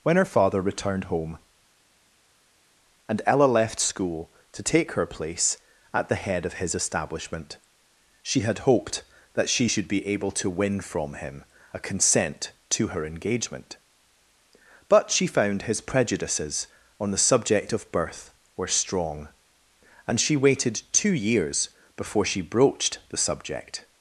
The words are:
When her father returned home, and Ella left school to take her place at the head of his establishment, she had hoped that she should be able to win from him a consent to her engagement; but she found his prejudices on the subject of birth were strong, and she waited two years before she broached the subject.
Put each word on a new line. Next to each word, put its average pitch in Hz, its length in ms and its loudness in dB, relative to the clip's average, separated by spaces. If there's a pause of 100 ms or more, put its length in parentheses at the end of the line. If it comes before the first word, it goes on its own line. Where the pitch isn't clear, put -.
When 160 120 4
her 185 100 6
father 98 360 4
returned 95 440 -2
home, 82 320 -4 (1700)
and 107 180 -2
Ella 139 200 6
left 113 340 2
school 85 520 -4 (200)
to - 100 -12
take 160 300 2
her 87 140 0
place - 500 -4 (380)
at - 160 -2
the 104 120 0
head 90 220 -2
of 87 100 -6
his 87 200 -4
establishment, 82 840 -6 (640)
she - 180 -2
had 104 200 -2
hoped - 420 2 (320)
that 107 140 0
she 120 200 2
should 101 200 -2
be 98 200 -2
able 101 260 -4
to - 180 -2
win 101 300 0
from 73 340 -6
him 69 300 -12 (300)
a 92 60 -10
consent - 720 0 (180)
to 107 180 0
her 87 160 -4
engagement; 82 720 -6 (1120)
but - 220 6
she - 160 0
found 101 380 0
his - 180 -2
prejudices 85 840 -2 (320)
on 101 120 -2
the 95 80 0
subject 110 560 2
of - 180 -6
birth - 400 -4 (240)
were 92 120 -4
strong, 80 600 -2 (800)
and 120 100 0
she - 160 2
waited 131 460 2 (120)
two 208 200 4
years 104 560 0 (300)
before - 260 0
she - 160 -2
broached - 600 2 (100)
the - 80 -6
subject. - 680 -6 (160)